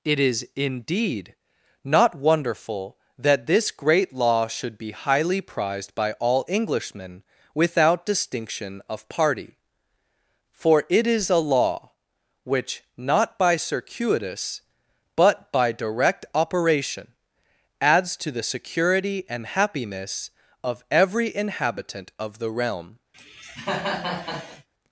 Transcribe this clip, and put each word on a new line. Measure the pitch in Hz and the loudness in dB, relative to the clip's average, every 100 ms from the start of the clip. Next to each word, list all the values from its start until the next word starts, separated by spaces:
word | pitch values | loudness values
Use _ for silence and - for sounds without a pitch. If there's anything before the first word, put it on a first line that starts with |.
It | - 147 | 0 2
is | 135 117 - | 2 0 -6
indeed | - 139 127 117 190 226 110 87 _ _ _ _ _ | -6 -4 -4 -4 -2 -2 -4 -8 _ _ _ _ _
not | 135 156 233 | 2 4 4
wonderful | 147 143 160 127 107 - 104 95 _ _ - | 2 2 2 0 -6 -6 -8 -8 _ _ -2
that | 131 139 123 | 2 2 2
this | 196 214 | 0 0
great | - 143 175 190 | -2 2 2 2
law | 131 120 113 113 | 2 4 4 0
should | - 123 107 | -4 -8 -8
be | 110 | -10
highly | 107 143 139 165 190 | -8 0 0 2 -2
prized | - - 101 101 - | -4 -6 -4 -4 -8
by | - 107 | -4 -4
all | - 120 131 139 | -2 0 0 0
Englishmen | 202 208 127 - 101 92 90 _ _ _ | -2 0 -2 -4 -12 -14 -16 _ _ _
without | 147 170 - 160 170 | 0 0 4 4 2
distinction | - 202 - 123 110 - 98 98 - | -2 -4 -4 -6 -8 -10 -10 -12 -10
of | 110 _ | -10 _
party: | - 156 113 - _ _ _ _ _ _ _ _ _ _ | 0 0 0 -8 _ _ _ _ _ _ _ _ _ _
for | _ 165 156 - | _ 4 4 4
it | 185 | 2
is | 226 226 190 | 2 0 2
a | 170 | 2
law | 156 131 107 85 - _ _ _ _ _ | 4 2 2 -2 -10 _ _ _ _ _
which, | - 131 127 - _ - | -2 -2 -2 -12 _ -8
not | 127 165 220 - | 0 2 0 0
by | 180 165 | 2 2
circuitous, | - 131 - - 233 139 98 90 - - _ _ _ _ _ - | -2 -6 -6 -6 0 0 -2 -8 -10 -12 _ _ _ _ _ 4
but | 185 - _ | 4 4 _
by | 135 120 | 0 0
direct | 113 110 110 147 - - | 0 -4 2 0 0 -4
operation, | 151 165 180 165 151 131 - - _ _ _ _ _ _ _ | -2 0 2 2 2 0 -10 -14 _ _ _ _ _ _ _
adds | 143 165 180 | 4 4 2
to | - 160 | -8 -6
the | 117 | -6
security | - 127 - - 170 185 196 196 - | -6 -8 -6 -2 2 2 0 -6 -6
and | 120 110 | -10 -6
happiness | 190 202 151 110 95 98 - - _ _ _ | 0 0 -2 -6 -8 -8 -10 -12 _ _ _
of | 127 117 _ | -6 -6 _
every | 151 190 214 233 | 4 4 2 -2
inhabitant | 196 208 - 127 98 - 101 92 - | -2 -4 -2 -4 -4 -10 -12 -14 -8
of | 110 107 | -8 -6
the | 113 | -4
realm. | 113 120 92 87 113 _ - - - - - 202 190 196 185 175 180 - 151 - - _ _ _ | -2 -2 -4 -8 -20 _ -20 -20 -20 -18 -10 -6 -4 -4 -6 -6 -8 -8 -10 -12 -20 _ _ _